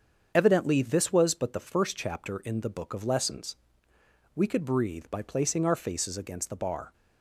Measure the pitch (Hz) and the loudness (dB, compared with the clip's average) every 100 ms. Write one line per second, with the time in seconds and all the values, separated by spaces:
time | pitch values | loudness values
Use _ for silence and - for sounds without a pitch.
0 | _ _ _ 175 196 185 - 143 117 160 | _ _ _ 4 6 6 4 2 4 0
1 | - 185 165 - - - - 175 190 - | 4 4 4 2 -4 -4 -2 -2 0 -2
2 | 98 85 - 98 113 110 110 92 82 101 | -6 -6 -6 -6 -4 -4 -4 -6 -8 -6
3 | 110 131 - 67 - - _ _ _ _ | -2 0 -2 -6 -12 -14 _ _ _ _
4 | _ _ _ - 208 240 135 127 110 82 | _ _ _ -2 0 0 0 0 0 -4
5 | - 101 - 135 143 165 165 165 - 85 | -8 -8 -4 -2 -2 0 0 0 -2 -6
6 | - 90 90 87 - 92 95 82 - _ | -6 -8 -10 -8 -8 -4 -4 -4 -8 _
7 | _ _ | _ _